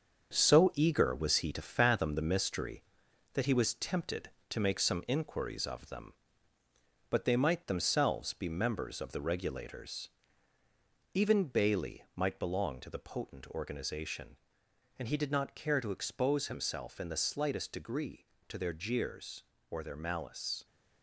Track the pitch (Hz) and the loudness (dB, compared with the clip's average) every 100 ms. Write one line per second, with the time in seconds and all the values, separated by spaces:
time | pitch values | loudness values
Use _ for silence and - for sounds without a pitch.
0 | _ _ _ - - 151 185 - 160 151 | _ _ _ 2 8 10 8 4 2 4
1 | 67 65 78 - 78 73 - - 120 117 | 2 2 0 2 0 -4 -4 4 4 4
2 | 78 76 80 95 - - 60 57 _ _ | 2 2 2 2 0 -4 -6 -8 _ _
3 | _ _ _ - 135 123 117 - - 180 | _ _ _ -4 2 2 2 -2 -4 -4
4 | - - - _ _ 117 101 98 - 90 | -4 -8 -10 _ _ 0 2 2 0 0
5 | - 143 156 - 62 55 71 62 - 62 | 0 -2 -2 -4 -4 -4 -6 -8 -10 -12
6 | 53 - _ _ _ _ _ _ _ _ | -12 -20 _ _ _ _ _ _ _ _
7 | _ 123 - 123 143 180 - 92 - - | _ 0 2 4 4 0 0 0 2 4
8 | 135 58 58 - 87 82 117 101 60 - | 2 2 -6 -4 -4 0 0 0 -4 -6
9 | 73 73 73 90 87 64 58 64 - - | -6 -2 0 0 -2 -4 -8 -12 -12 -12
10 | - _ _ _ _ _ _ _ _ _ | -12 _ _ _ _ _ _ _ _ _
11 | _ 185 202 208 156 113 104 101 65 50 | _ 0 4 4 4 4 4 2 -2 -10
12 | - - 92 - 90 92 90 65 85 82 | -14 -2 -2 0 -2 0 0 -4 -8 -10
13 | - - - 67 - 80 76 71 67 78 | -6 -8 -8 -12 -8 -6 -6 -6 -6 -6
14 | 78 - 57 60 _ _ _ _ _ - | -6 -8 -12 -18 _ _ _ _ _ -8
15 | 117 139 143 143 139 - 151 143 117 95 | -4 -2 0 0 -2 -4 0 0 0 -4
16 | - - 127 147 - 71 - 76 62 - | -6 0 2 2 -2 -4 -4 -4 -8 -8
17 | 87 78 - 143 151 107 - 90 78 131 | -4 -2 -2 -2 -2 -2 -6 -8 -4 -4
18 | 143 - _ _ _ 92 90 82 98 123 | -4 -10 _ _ _ -4 -4 -4 -2 0
19 | 76 53 - - _ _ _ 82 76 73 | -2 -6 -14 -16 _ _ _ -8 -6 -6
20 | 85 85 69 - - - - _ _ _ | -4 -4 -4 -10 -8 -8 -12 _ _ _